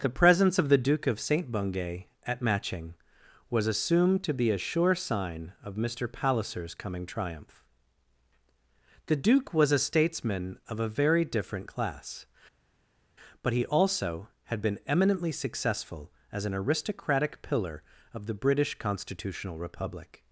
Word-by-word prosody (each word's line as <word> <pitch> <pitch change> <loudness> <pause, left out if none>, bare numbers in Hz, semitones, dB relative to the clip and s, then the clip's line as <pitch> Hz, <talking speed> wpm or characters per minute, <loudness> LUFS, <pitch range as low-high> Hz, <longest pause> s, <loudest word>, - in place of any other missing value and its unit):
The 135 - +1
presence 180 - +7
of 160 -6 +3
the 140 -1 +8
Duke 140 +4 +1
of 110 - +1
Saint 150 -3 0
Bungay 95 -4 -3 0.2
at 125 +1 -3
Matching 95 -7 -2 0.6
was 110 -2 +2
assumed 175 - +3
to 155 - 0
be 120 -4 +1
a 105 - +2
sure 170 - +2
sign 95 - -4
of 100 0 -10
Mister 120 +2 -2
Palliser's 115 -9 -2
coming 90 -3 -7
triumph. 90 -5 -8 1.4
The 155 - +2
Duke 240 - +3
was 150 -2 +5
a 145 - +6
statesman 135 - 0
of 110 -1 -6
a 115 -1 0
very 150 +9 +4
different 110 - -4
class, - - -6 1.2
but 125 - 0
he 120 0 +1
also 150 - +1 0.2
had 115 -2 -3
been 105 -1 -1
eminently 175 +3 +3
successful 75 - -4 0.2
as 100 0 -4
an 105 -2 -2
aristocratic 150 - -1
pillar 90 - -3 0.3
of 105 -3 -9
the 110 - -3
British 140 +7 +1
Constitutional 95 -3 -5
Republic. 85 +1 -9
120 Hz, 140 wpm, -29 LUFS, 95-150 Hz, 1.4 s, the